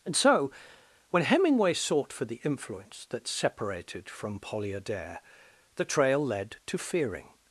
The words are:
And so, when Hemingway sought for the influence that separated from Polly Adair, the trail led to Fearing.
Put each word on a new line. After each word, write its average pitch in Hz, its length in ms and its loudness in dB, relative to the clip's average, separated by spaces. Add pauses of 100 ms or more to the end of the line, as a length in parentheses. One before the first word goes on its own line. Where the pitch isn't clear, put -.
And 160 100 -4
so, 202 360 4 (580)
when 175 140 4
Hemingway 240 500 6
sought 147 400 0
for - 120 -4
the 117 180 -10
influence 117 640 -6
that - 180 -6
separated - 800 -4
from 104 300 -6
Polly 104 340 -4
Adair, 95 480 -8 (540)
the 180 100 -2
trail 139 400 2
led 104 320 -4 (100)
to - 100 -4
Fearing. 110 560 -4 (160)